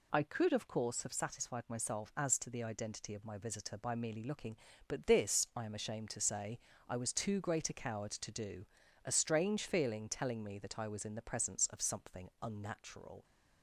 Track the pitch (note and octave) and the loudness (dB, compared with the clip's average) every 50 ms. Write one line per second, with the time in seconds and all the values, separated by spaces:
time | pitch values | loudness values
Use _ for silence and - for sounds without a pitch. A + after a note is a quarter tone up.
0 | _ _ - D3+ D3 _ - - E4 F#4 D#4 A#3 - - - D#3 B2 A#2 - - | _ _ 2 2 2 _ 2 2 4 6 6 4 2 2 2 2 2 2 0 -2
1 | - B2+ - - E3 D3 - - - - B2+ A#2+ - - A#2 A2+ - - A#2 G#2+ | -6 -4 -2 -2 -2 -2 -2 -8 -6 -4 -4 -6 -4 -4 -4 -2 -2 -2 -2 -2
2 | G#2+ - - D3+ D3 C3 - - - B2 A#2+ A#2+ A#2 A2+ A2 - A#2 A2 G#2+ - | -4 -4 -2 0 4 4 4 2 2 -4 -4 -4 -2 -2 -2 -4 -4 -4 -4 -6
3 | - - G#2 G2+ G#2 A2+ G#2+ G2+ G2 A2+ G#2+ G#2+ - - A2+ G2 - A#2+ A#2 A#2 | -8 -8 -8 -8 -6 -8 -8 -4 -4 -4 -6 -4 -6 -8 -8 -4 -2 -2 0 0
4 | A#2 A2+ G#2+ A2+ A2 B2+ D3 - - A2+ A2 - - - - - - _ D3+ C#3+ | 0 -2 -4 -4 -4 -4 -6 -4 -6 -8 -8 -8 -16 -20 -20 -20 -6 _ -6 -4
5 | - - A#3 G3 G#2+ A2 - - - - _ B2 A#2 G#2+ G#2 G#2+ - - A2 A2 | 6 8 8 8 8 4 2 2 2 2 _ -4 -4 -2 -4 -4 -4 -2 -4 -4
6 | A2 G2+ - G#2+ - - A2 G#2 G2+ G#2 A#2 - - - - - - - B2 B2 | -4 -6 -4 0 0 0 2 0 -2 -4 -6 -6 -10 -20 -20 -20 -6 -2 -2 0
7 | B2 - - - - G#3 G3 G3 E3+ F3 E3 D#3+ D3+ - - - - C3 A2 G#2 | 0 0 0 0 2 2 2 2 2 2 2 2 2 -2 -4 -2 -2 -2 -2 0
8 | G#2 G#2+ - - - - G#2+ - A2 G2 F#2 F2+ G#2 _ _ - - - - - | -2 -4 -4 -6 -6 -6 -4 -4 -4 -4 -6 -8 -12 _ _ -20 -20 -20 -20 -10
9 | _ C3 C3 - - - D#3+ D#3 F3+ G3+ G#3+ G#3 - - - F3+ C#3+ A#2+ G#2+ G#2+ | _ 2 4 4 4 6 6 6 6 4 2 0 0 2 4 4 4 4 2 0
10 | G#2+ G#2+ - - C#3+ B2+ A#2 A2+ G#2+ G2+ G2+ G2+ - G#2+ - - A2 G#2+ G#2 G#2 | -4 -6 -2 0 0 0 0 0 -4 -4 -6 -6 -8 -8 -4 -4 -2 -2 -2 -4
11 | - A2 G#2+ A2+ - - - A#2 - - F#2 - - - - - - - A#2 G2+ | -4 -4 -4 -6 -4 -2 0 0 0 0 2 2 2 2 2 -2 -2 -2 -2 -4
12 | _ - - F#2 F#2 F2 _ _ - A#2+ G#2+ G#2 G2+ G#2 A2 - - - - - | _ -12 -12 -12 -12 -12 _ _ -6 -6 -4 -4 -4 -6 -6 -8 -10 -14 -14 -14
13 | - - E2+ - - _ _ _ _ _ _ _ | -14 -12 -14 -14 -16 _ _ _ _ _ _ _